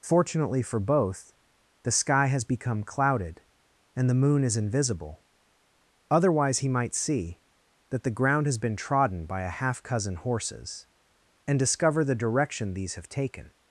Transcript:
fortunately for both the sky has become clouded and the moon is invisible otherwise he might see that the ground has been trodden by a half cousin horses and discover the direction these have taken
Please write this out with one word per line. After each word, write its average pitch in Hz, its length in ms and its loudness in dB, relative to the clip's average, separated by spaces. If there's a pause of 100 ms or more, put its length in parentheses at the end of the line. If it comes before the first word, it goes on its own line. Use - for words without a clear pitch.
fortunately 160 600 2
for 113 180 -2
both 104 540 0 (500)
the 120 80 -2
sky 139 360 2
has 131 160 0
become 117 400 -2
clouded 120 580 -2 (540)
and 127 140 2
the 123 60 4
moon 139 280 4
is 117 140 0
invisible 104 680 -2 (840)
otherwise 151 500 4
he 135 80 -2
might 123 280 0
see 90 440 -2 (500)
that 127 140 -4
the 127 80 0
ground 135 340 2
has 139 120 0
been 110 180 -2
trodden 101 500 0
by 92 160 -6
a 92 80 -4
half 127 340 -4
cousin 101 320 -2
horses - 720 -6 (600)
and 139 120 2
discover 156 440 2
the 135 120 2
direction 117 580 -2
these 92 220 -6
have 87 140 -16
taken 123 420 -8 (180)